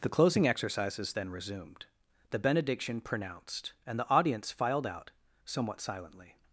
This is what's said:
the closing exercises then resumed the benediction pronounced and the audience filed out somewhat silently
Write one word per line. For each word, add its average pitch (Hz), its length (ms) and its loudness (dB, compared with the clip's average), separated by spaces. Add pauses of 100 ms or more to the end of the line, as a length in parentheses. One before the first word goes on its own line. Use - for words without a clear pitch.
the - 80 -2
closing 175 380 6
exercises 104 640 -2
then 95 180 -4
resumed 92 560 -10 (460)
the 117 80 -2
benediction 131 640 0
pronounced - 720 -8 (120)
and 117 140 -4
the 117 100 -4
audience 139 400 4
filed 131 380 0
out 87 240 -8 (320)
somewhat 110 380 -4
silently 90 560 -10 (160)